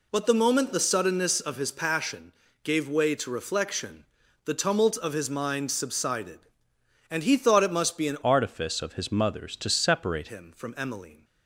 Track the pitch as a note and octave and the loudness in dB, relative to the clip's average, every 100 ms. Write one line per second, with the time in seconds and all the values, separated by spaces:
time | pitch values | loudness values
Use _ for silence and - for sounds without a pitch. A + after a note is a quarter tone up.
0 | _ G#3 G#3 A3+ A3+ B3+ C4+ F3+ - F#3 | _ 0 2 4 4 4 2 0 2 2
1 | F#3 F#3 F3+ - D3+ B2+ C3+ - D#3+ D#3+ | 2 2 0 -2 -4 -4 -6 -4 -2 -2
2 | - F#2 E2 _ _ _ - D#3 C#3 D3 | -4 -10 -16 _ _ _ -2 -2 0 0
3 | D#3 C#3+ - A#2+ - G3+ G3 - F#2+ D#2+ | 2 0 -6 -8 -4 -2 -2 -4 -8 -16
4 | _ _ _ _ - D3 G3 G#3 A3 G#3+ | _ _ _ _ -6 -2 0 4 4 2
5 | E3 D3 C3+ C#3 C#3+ C#3 C#3 - C3+ - | -4 -4 -4 -4 -2 -2 -4 -4 -4 -4
6 | C#3+ A#2+ F2 D#2 _ _ _ _ _ _ | -2 -4 -6 -16 _ _ _ _ _ _
7 | _ D#3+ D#3+ C4+ A#3+ G#3 G3 E3+ E3 - | _ -2 2 4 6 6 6 0 0 -2
8 | D3+ C#3+ B2 C3+ A2 - D#2+ - E2 - | -4 0 4 4 2 -4 -4 -4 -6 -6
9 | F2+ G2+ G#2+ F#2 E2 - G#2+ - - E3 | -2 0 0 -2 -12 -8 -2 0 2 0
10 | F#2+ D#2+ - G2+ E2+ - A#2+ C#3 C3+ G#2+ | 0 -4 -6 -14 -16 -12 -12 -8 -8 -8
11 | F2 D#2 _ _ | -14 -20 _ _